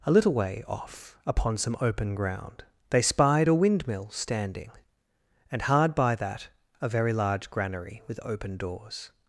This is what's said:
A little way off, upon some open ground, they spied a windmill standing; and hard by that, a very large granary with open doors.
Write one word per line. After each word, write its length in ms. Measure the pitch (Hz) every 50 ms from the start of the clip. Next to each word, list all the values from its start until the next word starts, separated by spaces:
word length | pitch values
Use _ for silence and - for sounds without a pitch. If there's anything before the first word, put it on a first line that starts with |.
| -
A 80 | 147
little 220 | 160 214 214 208 143
way 300 | 117 98 95 101 107 -
off, 480 | - 95 - - - - - - - - _ _
upon 300 | - 131 - - 117 110
some 200 | 104 - 127 117 -
open 360 | 131 117 107 - 110 101 101
ground, 480 | 98 101 95 92 98 - - - - - _ _ _ _ _
they 120 | - 127
spied 480 | - - - - 147 139 147 151 160 160
a 60 | 165
windmill 560 | 165 185 208 208 180 - 123 107 95 98 104
standing; 600 | - - - - 120 110 104 98 92 - 78 - - - _ _ _ _ _ _ _ _ _ _ _ _ _ _
and 100 | - 113
hard 320 | - - 139 147 156 165 151
by 220 | - 131 120 117
that, 320 | 107 104 98 104 - - - _ _ _ _ _ _
a 80 | - 120
very 240 | 113 117 113 117
large 380 | 113 110 104 98 101 98 - -
granary 520 | - 110 98 95 95 90 87 - 104 110 - -
with 100 | 117 -
open 340 | - - 107 104 - 98 95
doors. 560 | 90 98 90 87 98 107 110 - - - - _ _ _